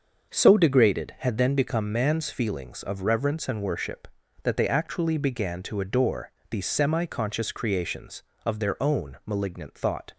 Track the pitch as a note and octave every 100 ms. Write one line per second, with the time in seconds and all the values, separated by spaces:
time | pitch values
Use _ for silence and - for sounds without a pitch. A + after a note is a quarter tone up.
0 | _ _ _ - A#3+ G#3 D#3+ C3+ A2 E2
1 | D#2 - C3 A2 B2+ C#3 B2+ A#2 G#2 A2
2 | C3 D#3+ - - A2 D2 B1+ - - G2
3 | F#2+ A2+ C#3+ D#3 - A2 G2+ F2 - -
4 | - _ _ - A#2+ A#2 A2 C3 - -
5 | E3 D#3 C#3 A#2+ F#2+ F2 - G2+ F#2+ B2
6 | A#2+ C2 - _ _ G#2 - - D3 D#3+
7 | F3 - G#2+ - A2 - A2+ F#2+ E2+ -
8 | A1 - _ _ A2+ G#2+ G#2 - C#3 C3+
9 | C#2+ - - G#2 G2 F2 D#2 - A2 D#2+
10 | -